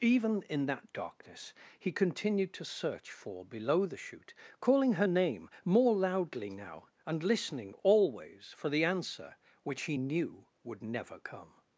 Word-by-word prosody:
Even 225 Hz, -4 st, +4 dB
in 145 Hz, -2 st, 0 dB
that 140 Hz, -2 st, -4 dB
darkness -, -, -10 dB, 0.2 s
he 185 Hz, -, -3 dB
continued 195 Hz, +1 st, 0 dB
to -, -, -9 dB
search -, -, -5 dB
for 90 Hz, 0 st, -12 dB
below 115 Hz, -, +1 dB
the 195 Hz, -, -9 dB
Chute, -, -, -14 dB, 0.3 s
calling 260 Hz, -1 st, +5 dB
her 205 Hz, 0 st, +3 dB
name 180 Hz, -3 st, +1 dB
more 230 Hz, +5 st, +6 dB
loudly 185 Hz, -, -1 dB
now, 100 Hz, 0 st, -13 dB, 0.2 s
and 160 Hz, 0 st, -3 dB
listening 150 Hz, -, -1 dB
always 195 Hz, -, +3 dB
for 155 Hz, -, -3 dB
the 150 Hz, +2 st, +3 dB
answer 180 Hz, 0 st, -3 dB, 0.3 s
which 135 Hz, -2 st, -4 dB
he 155 Hz, -4 st, -2 dB
knew 140 Hz, +5 st, -3 dB
would 115 Hz, -3 st, -11 dB
never 115 Hz, +1 st, -7 dB
come. -, -, -14 dB
175 Hz, 155 wpm, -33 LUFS, 135-205 Hz, 0.3 s, more